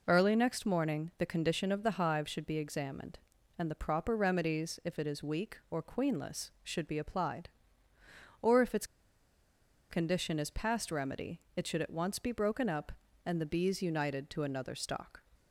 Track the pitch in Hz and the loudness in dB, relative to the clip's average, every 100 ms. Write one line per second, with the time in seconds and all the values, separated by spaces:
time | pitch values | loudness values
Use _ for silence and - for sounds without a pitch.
0 | - 175 196 220 247 - 214 175 156 151 | 6 6 8 6 4 2 2 2 2 0
1 | 160 _ 170 170 160 165 190 202 226 185 | -4 _ -2 2 2 2 0 2 0 2
2 | 165 151 151 - 156 156 147 160 139 - | 2 2 -2 -6 -2 -4 -2 -4 -4 -6
3 | - - _ _ _ - 165 156 - 156 | -12 -14 _ _ _ -4 -4 -2 0 0
4 | 190 226 190 180 160 156 160 - 170 165 | 2 2 4 4 2 0 -2 -4 -6 -2
5 | 151 147 147 156 220 - _ 165 - - | -4 -4 -2 -2 -4 -10 _ -6 -4 0
6 | 277 170 - - - _ - - 151 151 | 0 0 -4 -8 -12 _ -6 -6 -2 -4
7 | 151 190 165 131 175 _ _ _ _ _ | -2 -2 -2 -4 -12 _ _ _ _ _
8 | - - - - 220 247 247 214 - _ | -20 -20 -20 -2 6 6 6 0 -4 _
9 | _ _ _ _ _ _ _ _ _ 180 | _ _ _ _ _ _ _ _ _ -2
10 | 165 180 - 156 147 - 220 233 - 156 | 0 0 0 -2 -2 -2 -2 -2 -2 -4
11 | 135 - - 170 _ - - 165 - 160 | -4 -6 -8 -10 _ -6 -2 -2 -2 -2
12 | 180 - 247 226 208 220 240 151 - - | -4 -2 -4 0 0 2 0 0 -4 -16
13 | _ _ - 170 151 170 185 190 180 156 | _ _ -2 -2 0 2 2 0 -2 0
14 | 147 139 147 - 143 135 127 - - - | 0 -2 -4 -4 -2 -2 -4 -8 -6 -6
15 | - - _ - _ | -8 -20 _ -20 _